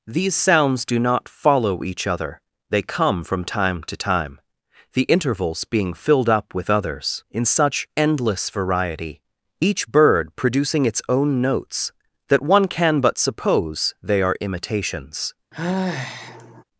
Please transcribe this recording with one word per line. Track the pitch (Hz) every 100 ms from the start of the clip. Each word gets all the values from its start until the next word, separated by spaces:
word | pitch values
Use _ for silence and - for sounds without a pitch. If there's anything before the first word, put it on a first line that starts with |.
| -
These | 131 190
sounds | 180 - 165 143 127
do | - 117
not | 123 123 -
follow | _ 156 139 110 92
each | 92 90 101
other; | 87 76 76 _ _ _
they | 104
come | - - 160 92
from | 82 92
time | 87 107 95 87
to | 80
time, | - - 90 73 65 _ _ _ _ _
the | -
intervals | 131 180 143 95 87 80
being | - 110 92
filled | 82 - 143 117
up | 110 -
with | - 87
others | 104 90 67 - - _
in | 110
such | 120 - 143 - -
endless | - 151 151 117 95 -
variety, | 107 92 92 90 80 80 71 _ _ _ _
each | 190 202 -
bird | 151 151 90 78
producing | - 127 127 143 156
its | 127 - -
own | 127 147 131
notes, | 131 113 - - - _ _ _ _
that | 139
one | 147 196 190
can | - 170 151
but | 123 -
suppose | - - 208 147 82 78 - -
they | 92 101
are | 92 -
imitations. | 101 95 - 107 92 85 69 - - _ _ - 170 190 185 147 120 - - - - - _